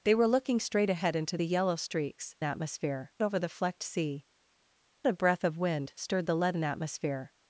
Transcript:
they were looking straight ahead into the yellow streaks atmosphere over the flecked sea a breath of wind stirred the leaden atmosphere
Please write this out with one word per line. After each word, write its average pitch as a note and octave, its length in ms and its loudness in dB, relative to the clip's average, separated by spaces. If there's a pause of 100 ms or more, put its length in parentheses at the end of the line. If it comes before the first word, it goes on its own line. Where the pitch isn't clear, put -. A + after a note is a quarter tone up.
they G#3+ 120 4
were A3+ 120 4
looking B3 320 4
straight G#3 300 2
ahead F3 260 0
into D#3+ 220 -2
the E3+ 100 0
yellow F3+ 300 2
streaks - 680 -4
atmosphere D3 800 -4
over G3+ 160 0
the E3+ 100 0
flecked - 340 -4
sea D3 440 -4 (800)
a F3+ 80 4
breath F3+ 300 2
of E3 140 0
wind D#3+ 380 -2
stirred F#3 300 -2
the E3 100 2
leaden F3 280 0
atmosphere C#3+ 720 -4 (160)